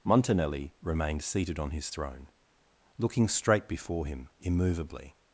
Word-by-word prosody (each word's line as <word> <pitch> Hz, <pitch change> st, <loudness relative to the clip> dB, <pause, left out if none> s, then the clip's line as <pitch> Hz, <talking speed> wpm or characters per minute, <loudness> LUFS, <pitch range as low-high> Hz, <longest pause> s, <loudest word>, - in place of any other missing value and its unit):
Montanelli 80 Hz, -, +4 dB
remained 75 Hz, -2 st, -1 dB
seated 95 Hz, -4 st, -1 dB
on 75 Hz, -2 st, -3 dB
his 75 Hz, -1 st, -4 dB
throne, 70 Hz, -1 st, -7 dB, 0.7 s
looking 115 Hz, -1 st, +3 dB
straight 105 Hz, 0 st, +4 dB
before 85 Hz, -1 st, -4 dB
him, 65 Hz, -3 st, -9 dB
immovably. 90 Hz, -3 st, -1 dB
80 Hz, 125 wpm, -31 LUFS, 75-90 Hz, 0.7 s, Montanelli